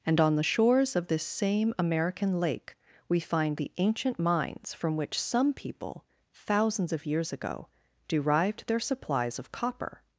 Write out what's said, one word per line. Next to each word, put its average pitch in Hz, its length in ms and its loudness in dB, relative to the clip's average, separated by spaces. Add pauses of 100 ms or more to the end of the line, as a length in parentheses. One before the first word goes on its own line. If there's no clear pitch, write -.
And 160 140 4
on 156 160 6
the 151 80 2
shores 247 540 2
of 175 140 -2
this 160 160 0
same 208 540 0
American 175 600 0
lake - 360 -2 (320)
we 175 120 2
find 156 380 0
the 147 220 -4
ancient 220 420 0
mines 170 540 0
from 156 240 -2
which 151 220 -4
some 269 340 2
people, - 520 -10 (280)
thousands 208 580 0
of 156 140 -2
years 156 260 0
ago, - 360 -6 (400)
derived 156 600 0
their 226 120 0
supplies 131 600 -2
of - 120 -12
copper. - 500 -6 (180)